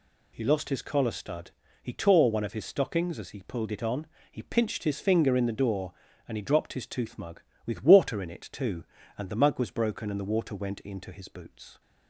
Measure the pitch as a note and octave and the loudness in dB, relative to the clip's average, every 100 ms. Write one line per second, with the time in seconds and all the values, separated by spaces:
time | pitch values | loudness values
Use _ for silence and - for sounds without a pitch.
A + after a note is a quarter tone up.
0 | _ _ _ - A2+ D3 - C3+ - C#3+ | _ _ _ -6 0 0 0 -4 -2 0
1 | B2 - - F2 E2+ _ _ _ - - | 0 -2 -8 -10 -12 _ _ _ -12 0
2 | G3+ F#3 B2+ G#2+ G#2 A2 - - C3+ E3+ | 4 6 6 2 -2 -6 -6 -4 -2 0
3 | F3 C3 F#2+ G2+ - B2 G#2+ G#2 A2+ C3 | -2 -6 -8 -12 -8 -6 -4 -2 -2 -4
4 | D#3 _ _ - - - A3 - - - | -6 _ _ -14 -2 0 0 -2 -2 0
5 | - F3+ C3+ B2+ A#2+ A2 B2+ G2+ F#2+ _ | 2 4 4 4 2 2 0 0 -4 _
6 | _ _ - G#2+ G2+ D3+ - C3 - - | _ _ -8 -6 2 0 0 -10 -6 -4
7 | A#2 - E2+ E2 _ _ - F#2 A#2 F#3+ | -4 -6 -10 -12 _ _ -8 0 8 8
8 | - G#2 F2+ E2+ - - B2+ F2 - _ | 8 -4 -6 -8 -12 -4 -4 -4 -8 _
9 | - - F#2+ G#2 D3 - A#2 - A2 G#2 | -18 -10 -4 2 2 2 -4 0 -2 -2
10 | G#2 G2+ G2 A2 - G2 G2 G2 - F#2+ | -4 -4 0 -2 -2 -6 -6 -6 -8 -10
11 | - F#2 F2+ - E2 _ - - _ _ | -10 -14 -12 -14 -14 _ -20 -20 _ _